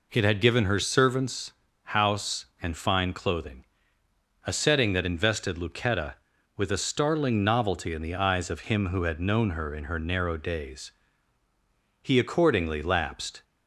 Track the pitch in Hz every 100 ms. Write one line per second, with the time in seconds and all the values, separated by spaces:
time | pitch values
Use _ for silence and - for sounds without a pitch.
0 | _ 123 104 104 117 120 98 101 - -
1 | 131 127 131 - - _ _ _ - 107
2 | 104 104 - - - _ 87 82 - 95
3 | 90 87 101 85 78 67 - _ _ _
4 | _ _ _ _ - - 151 147 110 92
5 | 87 85 107 104 - 87 85 - 123 101
6 | 76 - _ _ _ - 95 98 - -
7 | 147 156 139 110 101 120 104 87 90 80
8 | 80 90 98 90 87 85 - 110 95 92
9 | 85 78 92 110 110 80 76 76 73 85
10 | 80 92 87 80 87 82 71 80 - _
11 | _ _ _ _ _ _ _ _ _ _
12 | - 127 - - 170 104 80 76 78 90
13 | 71 67 - - _ _